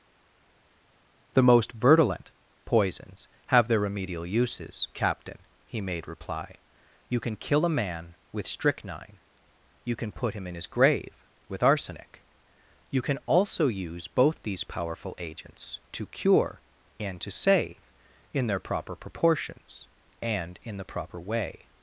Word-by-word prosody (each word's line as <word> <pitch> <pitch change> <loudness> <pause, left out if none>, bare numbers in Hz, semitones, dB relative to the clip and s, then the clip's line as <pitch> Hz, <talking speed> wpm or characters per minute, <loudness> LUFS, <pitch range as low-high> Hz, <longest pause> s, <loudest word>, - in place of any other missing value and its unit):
"The 130 - +7
most 120 -3 +7
virulent 125 - +5 0.3
poisons 95 -2 0 0.2
have 120 -3 +6
their 115 -3 +4
remedial 95 -4 -3
uses, 115 +7 0
Captain," - - -2 0.2
he 110 - -6
made 90 -4 -4
reply. - - -8 0.5
"You 120 -1 0
can 110 -3 -4
kill 150 +9 +2
a 165 -3 +1
man 85 - -3 0.2
with - - -5
strychnine; - - -2 0.6
you 120 -1 -2
can 110 -2 -5
put 120 -4 -3
him 95 -3 -8
in 90 - -7
his 85 - -6
grave - - +2 0.2
with - - -5
arsenic; - - +2 0.7
you 130 -2 +2
can 135 +2 -1
also 180 -3 +4
use 90 -7 -3
both 145 +5 +3
these 100 -4 -1
powerful 85 -1 -6
agents 85 -3 -10
to - - -4
cure - - +2 0.4
and 95 -4 -5
to - - -4
save, - - +3 0.4
in 130 -3 0
their 100 -4 0
proper - - -5
proportions 165 -5 -1 0.3
and 90 -7 -3
in 110 -4 -8
the 95 - -8
proper 90 - -8
way. 110 +4 -4
105 Hz, 135 wpm, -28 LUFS, 90-125 Hz, 0.7 s, The